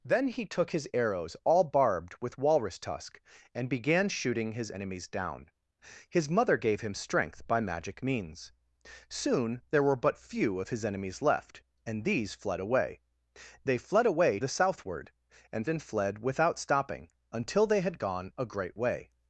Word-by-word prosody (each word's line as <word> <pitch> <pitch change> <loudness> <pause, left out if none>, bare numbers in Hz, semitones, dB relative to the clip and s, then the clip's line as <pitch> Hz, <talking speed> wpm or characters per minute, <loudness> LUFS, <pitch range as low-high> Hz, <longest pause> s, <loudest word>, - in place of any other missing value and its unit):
Then 265 +3 +3
he 235 -3 -5
took 175 -1 0
his 170 -7 -2
arrows 120 -2 0
all 175 +4 +7
barbed 135 - +2
with 125 +1 -7
walrus 150 +2 +3
tusk, - - -9 0.3
and 120 +2 -4
began 160 - +3
shooting 115 - -1
his 115 -1 -5
enemies 95 -2 -8
down. 80 -8 -6 0.6
His 170 -5 +1
mother 230 +9 +5
gave 105 +1 0
him 105 -3 -5
strength - - -1
by 115 - +4
magic 90 -2 -5
means. 110 -12 -4 0.6
Soon 120 +1 0
there 145 -2 +6
were 140 -1 +4
but 125 - +2
few 100 - -2
of - - -6
his 115 -3 -4
enemies 100 -3 -4
left, - - 0 0.2
and 110 -1 -6
these 100 -4 +1
fled - - -4
away. - - 0 0.6
They 130 -2 +3
fled 215 - +3
away 170 - +4
the 135 -1 -2
southward, 185 +1 0 0.4
and 110 0 -4
and 160 0 0
fled 100 -5 -2
without 135 +8 +2
stopping 140 - -1 0.2
until 200 - +2
they 210 -2 +4
had 180 -3 -3
gone 90 0 -4
a - - -3
great - - -6
way. - - -2
125 Hz, 170 wpm, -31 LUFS, 100-160 Hz, 0.6 s, all